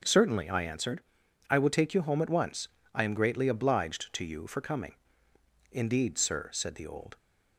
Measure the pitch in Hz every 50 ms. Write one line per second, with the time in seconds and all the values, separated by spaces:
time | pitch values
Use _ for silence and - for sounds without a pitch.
0 | - - - 185 233 185 117 98 - - 95 90 87 82 78 - - 123 123 -
1 | _ _ _ _ _ _ _ _ _ - 139 143 139 147 - - 160 156 - 190
2 | 156 156 143 147 160 156 165 175 117 78 - - - - _ _ _ _ - -
3 | 110 104 104 104 110 117 120 117 131 135 120 107 123 139 131 104 85 82 80 -
4 | - - - - 92 80 78 78 - - - 139 - - 156 131 - - - _
5 | _ _ _ _ _ _ _ _ _ _ _ _ _ _ - 127 117 110 123 127
6 | 131 104 78 - - - 82 73 - - - - - 85 80 - 80 76 73 73
7 | - - - _ _ _ _ _ _ _ _